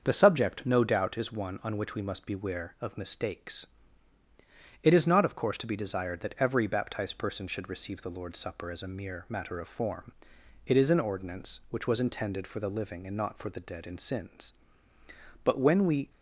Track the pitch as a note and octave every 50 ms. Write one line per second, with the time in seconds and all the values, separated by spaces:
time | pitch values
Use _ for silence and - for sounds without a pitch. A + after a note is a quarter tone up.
0 | _ C#3 C3 - - G3+ E3+ C3+ A2+ F#2 - - - B2 B2 B2 A#2 G#2 A2+ G2
1 | F#2+ F#2 - A2 A#2 - A2 G#2+ G2 F#2 F#2+ G2 - A2+ G#2+ G#2 G#2 - - A2
2 | G2+ G2 F#2 - - - G2+ F#2 G#2 G2 F2+ F2 E2+ E2+ - _ B2 A#2+ - -
3 | G2 - - - A#2 G#2+ F2+ - _ - - - - _ _ _ - - - _
4 | _ _ _ _ _ _ - - _ _ - - - - - - - D#3 E3+ F3
5 | C#3+ E3 F3 G3 F#3+ C#3 - - - A2 - - - A2+ G#2+ G2+ G#2+ F#2 - F#2+
6 | F#2 F2+ F2 F2 - G#2 - - C3 B2+ C3 B2+ A2 G2 G#2+ G2+ - - - -
7 | G2+ F#2 - - - G2+ - - G2 F2+ - - F#2 - F#2 - - - G2 F2+
8 | - F#2 F2 F2+ F2+ F2 E2+ - - F2+ - - F2 F2 F2 F2 F#2 F#2 F#2+ F#2+
9 | G2 F#2+ F#2 F2 - - A#2 G2+ - - F2+ F2 E2 - - - A#2+ G#2 F2 F2
10 | - - - - - - - - - - - - - - B2+ C3+ C3+ C#3+ E3+ E3+
11 | A#2+ G#2+ G2 F#2 F#2+ F2+ F2+ F#2+ - - - - - - - A2+ - - A#2 A2+
12 | B2+ A#2+ - - A#2 G#2 F#2+ G2 F#2+ - - A2 G#2 G2 G2 A2 G#2+ - F2+ F2
13 | F#2+ F#2+ G2+ G#2 G#2+ - - - - G#2 F#2 F#2+ F2+ - F2+ E2 E2 F2 F2+ F2
14 | - - C#3 A2 E2+ - - - - - - _ _ _ _ _ _ _ _ _
15 | - - - - - - - - - B2 - C#3 C3 C#3+ E3+ G3 G3+ F3 D3+ C#3
16 | C3+ - _ _